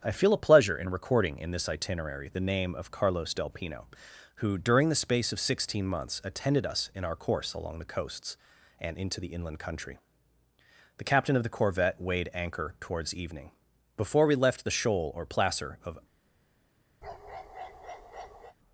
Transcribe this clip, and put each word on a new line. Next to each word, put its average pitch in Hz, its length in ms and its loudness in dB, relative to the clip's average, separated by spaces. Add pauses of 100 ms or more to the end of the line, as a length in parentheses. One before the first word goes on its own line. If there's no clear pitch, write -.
I 117 60 -2
feel 196 240 4
a 190 40 4
pleasure 120 380 8
in 92 140 -4
recording 90 480 2
in 85 140 -6
this 87 180 -2
itinerary 78 580 -4
the 92 140 -4
name 92 320 0
of 80 160 -8
Carlos 87 460 0
del 76 160 -2
Pino, 76 340 -10 (520)
who, 101 200 0
during 123 320 6
the 151 60 2
space 123 360 0
of 104 80 -4
sixteen 110 460 -2
months, 87 380 -4
attended 131 420 0
us - 300 -4
in 95 100 -4
our 82 100 -2
course - 380 -2
along 82 240 -8
the 78 80 -8
coasts, - 500 -8 (440)
and 82 180 -6
into 92 240 -4
the 90 100 -8
inland 82 280 -6
country. 73 400 -8 (1000)
The - 60 -12
captain 139 320 4
of 123 80 4
the 113 60 -4
corvette 92 520 2
weighed 90 320 0
anchor 87 460 -4
towards 82 340 -4
evening. 80 380 -10 (440)
Before 147 300 4
we 151 80 6
left 131 300 4
the 101 80 -2
shoal 90 440 2
or 82 120 -6
placer 85 580 0
of 82 140 -8 (2750)